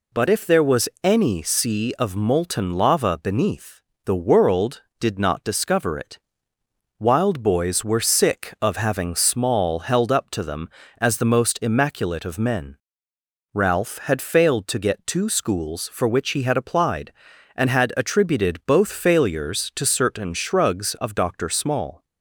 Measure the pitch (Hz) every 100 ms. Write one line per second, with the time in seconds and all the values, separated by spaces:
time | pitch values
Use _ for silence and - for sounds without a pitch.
0 | _ - 127 214 - 165 143 123 - _
1 | 180 226 160 87 - - 120 104 113 -
2 | 113 95 107 147 175 - 92 87 117 160
3 | 110 80 101 104 196 73 - - _ _
4 | - 92 87 190 165 90 110 - _ _
5 | 117 95 98 - - - - 185 95 73
6 | - - _ _ _ _ _ _ _ _
7 | 110 135 202 156 107 90 87 90 107 113
8 | - - 180 - - - 107 95 110 101
9 | 87 85 - 123 123 117 87 82 - 123
10 | 117 135 _ - 80 76 85 - - _
11 | 120 - 117 117 117 - 117 117 143 -
12 | 95 82 92 80 117 110 71 69 _ _
13 | _ _ _ _ _ 104 95 90 110 -
14 | - 135 - 165 165 120 98 110 101 95
15 | - 175 214 - - 92 78 82 - -
16 | 120 123 - 147 127 127 - 170 165 80
17 | - _ - - _ - 131 127 127 -
18 | - - 185 131 92 85 - 151 208 -
19 | 175 170 117 78 73 98 - - 143 -
20 | 123 - 95 85 - 190 143 90 101 -
21 | 110 104 90 - 85 - 147 143 76 -
22 | _ _